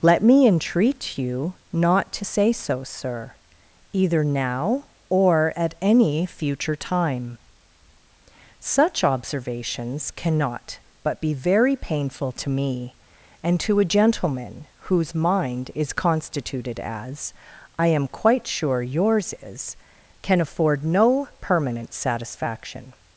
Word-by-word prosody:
"Let 170 +3 +6
me 255 +3 +9
entreat 200 - +1
you 130 +7 -3 0.2
not 175 +2 +3
to 200 - -4
say 205 +3 +2
so, 130 - -4
Sir, 120 -3 -8 0.6
either 175 -5 +2
now, 145 - -1 0.2
or 180 -4 +4
at 165 -1 -1
any 195 -6 +4
future 150 -2 -3
time. 135 -10 -2 1.2
Such 315 +5 +2
observations 125 0 -2
cannot 150 -7 -2 0.2
but - - -2
be 155 -1 -1
very 200 - +3
painful 140 - -4
to 140 - -6
me; 130 -2 -3 0.5
and 175 +1 +2
to 205 +1 +2
a 185 -5 +1
gentleman, 175 - +1
whose 170 -2 0
mind 160 -7 0
is 150 -2 -3
constituted 145 -7 -2
as, 120 +6 -7 0.4
I 165 0 +2
am 150 -4 +3
quite 230 - +2
sure, 130 -6 -1
yours 190 - +1
is, - - -9 0.5
can 190 -2 +3
afford 155 -2 +1
no 230 - +4
permanent 130 - -1
satisfaction." 120 +1 -5
155 Hz, 115 wpm, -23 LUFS, 130-185 Hz, 1.2 s, me